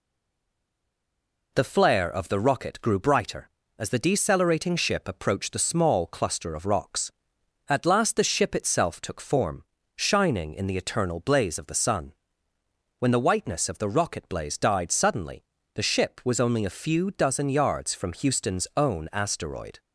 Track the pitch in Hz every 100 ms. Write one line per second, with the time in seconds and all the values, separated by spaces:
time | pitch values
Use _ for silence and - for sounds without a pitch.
0 | _ _ _ _ _ _ _ _ _ _
1 | _ _ _ _ _ - 135 - 180 107
2 | 87 92 - 101 120 131 - - 117 98
3 | 139 135 98 78 - _ _ _ 107 127
4 | 170 196 - 190 175 160 180 170 - 85
5 | - 90 - 98 - 107 - 165 165 104
6 | 82 - 104 - 87 78 95 98 - -
7 | - _ _ _ _ _ - 143 165 196
8 | 220 - 196 - 151 - - - 90 -
9 | - - - 143 90 69 _ _ _ -
10 | - 202 185 104 78 - 95 92 - 117
11 | 92 85 - 139 98 - 76 - - 101
12 | 71 _ _ _ _ _ _ _ _ _
13 | 123 120 139 214 - 87 - 90 104 123
14 | 165 - _ 87 76 - 117 98 87 -
15 | 196 139 73 - _ _ _ - - -
16 | 208 - 123 123 120 117 98 - 156 160
17 | 190 - 143 - 143 135 127 73 - -
18 | 92 87 139 - 110 92 - - 147 85
19 | 78 101 101 - 80 64 52 - _